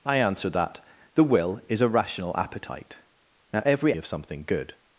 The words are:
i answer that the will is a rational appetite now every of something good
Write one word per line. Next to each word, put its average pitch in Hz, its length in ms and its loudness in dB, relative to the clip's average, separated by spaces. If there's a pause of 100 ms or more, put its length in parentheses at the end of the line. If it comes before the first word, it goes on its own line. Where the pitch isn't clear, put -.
i 139 120 2
answer 101 340 2
that 85 300 -2 (340)
the 160 80 6
will 107 440 2
is 110 140 2
a 123 80 4
rational 104 480 0
appetite - 640 -8 (540)
now 107 120 0
every 143 300 2
of 80 100 -8
something 76 380 -6
good 73 300 -4 (240)